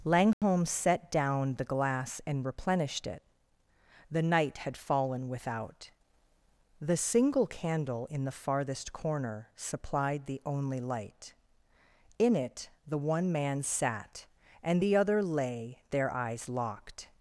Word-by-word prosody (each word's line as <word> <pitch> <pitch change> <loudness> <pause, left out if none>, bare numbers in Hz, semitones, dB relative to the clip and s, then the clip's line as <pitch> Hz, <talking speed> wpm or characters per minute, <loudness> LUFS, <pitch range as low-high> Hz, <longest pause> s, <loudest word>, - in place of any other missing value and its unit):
Langholm 185 +1 +5
set 175 +1 +2
down 140 -3 +2
the - - 0
glass 130 -1 -1
and 145 -4 -2
replenished 155 +3 -1
it. - - -8 0.9
The 165 +1 +1
night 165 -4 +3
had 135 -2 -6
fallen 130 -3 0
without. 115 -3 -7 0.9
The 170 +3 +2
single 250 - +5
candle 150 -8 -3
in 145 -3 -4
the 135 - -2
farthest 140 0 -3
corner 120 -9 -4
supplied 140 0 -2
the 135 -1 -7
only 140 -2 -2
light; 125 -4 -7 0.8
in 230 +2 +6
it 125 - -5 0.2
the 155 +1 -1
one 160 +5 +1
man 140 -2 0
sat, 140 - -1 0.4
and 170 +2 +3
the 200 +2 +4
other 205 +1 +5
lay, 125 -7 -3
their 135 -1 +1
eyes 120 -2 -4
locked. 120 -4 -6
140 Hz, 130 wpm, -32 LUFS, 130-165 Hz, 0.9 s, in